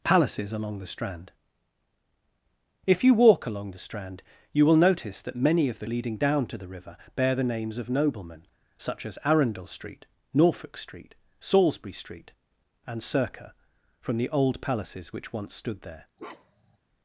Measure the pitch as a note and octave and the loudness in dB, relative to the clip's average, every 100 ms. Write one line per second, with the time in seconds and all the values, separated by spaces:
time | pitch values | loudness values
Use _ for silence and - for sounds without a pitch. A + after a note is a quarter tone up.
0 | - F#3 C3 - G2+ G#2+ G#2+ G2+ F#2 - | 4 4 4 -2 -6 -6 -6 -8 -10 -6
1 | G#2+ F2 F#2 _ _ _ _ _ _ _ | -6 -8 -14 _ _ _ _ _ _ _
2 | _ _ _ _ _ _ _ _ - F3+ | _ _ _ _ _ _ _ _ 0 4
3 | B3+ A3 A#3 G3 - G#2 G2+ F#2 - G#2+ | 6 8 8 6 0 -6 -8 -12 -10 -8
4 | F#2+ F#2 _ _ _ D3 D3 D#3+ F3+ F3+ | -8 -12 _ _ _ 4 6 8 6 2
5 | G#2+ - - A#2+ C#3 F3 C#3 A2 G#2+ A#2+ | -6 -10 -10 0 2 2 0 -2 -4 -4
6 | A#2 G#2+ C#3+ D3+ B2 G#2+ F2+ F#2 - - | -4 0 2 2 -2 -6 -10 -12 -14 -20
7 | - - C3 C3 B2+ A2+ A2+ A2 A#2 C3 | -12 -2 0 2 0 -2 -4 -6 -2 0
8 | D3+ A2+ F2 E2 E2 _ _ _ - - | 0 -2 -12 -14 _ _ _ _ -8 -6
9 | A2+ - C#3+ D#3+ B2+ G2 F2+ - F#2 F#2 | -10 -6 2 2 2 -2 -10 -12 -12 -14
10 | - _ _ C3+ E3+ - - - - F2 | -20 _ _ 4 4 2 -12 -14 -14 -14
11 | - _ _ _ - F#3+ F3 - G2+ - | -18 _ _ _ 2 4 4 0 -10 -12
12 | - F2 - _ _ _ _ _ - A#2 | -12 -16 -16 _ _ _ _ _ -10 -6
13 | - C#3 A#2+ - A2 _ _ _ _ _ | 0 0 0 -4 -20 _ _ _ _ _
14 | - A#2 B2 D3 C3+ - - A#2 F#2 F#2+ | -4 -2 0 2 2 0 -2 -4 -4 -10
15 | F2 A2 - A2 G2+ - A#2+ G2+ F#2 D#2 | -10 -10 -8 -8 -8 -8 -8 -8 -12 -16
16 | - _ - - _ _ _ _ _ _ | -20 _ -16 -16 _ _ _ _ _ _